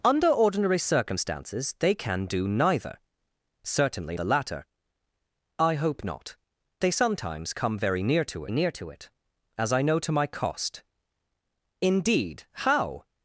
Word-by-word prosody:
"Under 285 +9 +5
ordinary 205 - +4
circumstances 130 - -1
they 175 +4 +4
can 95 - -3
do 95 0 -2
neither. 105 +3 +1 0.7
Certainly 90 - -1
the 85 - -4
latter." - - 0 0.9
"I 160 0 +4
hope 150 -3 -2
not. 90 -10 -8 0.5
They 185 - +3
sometimes 170 - -1
come 115 -4 -2
very 95 -2 0
near 150 +10 +3
to - - -8
near - - +1
to - - -10
it, - - -18 0.5
as 110 +2 -1
I 130 - +4
know 155 +3 +3
to 160 - -3
my 145 -1 +2
cost." - - -4 1.0
"Indeed! 185 - +2
How?" - - 0
145 Hz, 135 wpm, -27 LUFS, -, 1.0 s, Under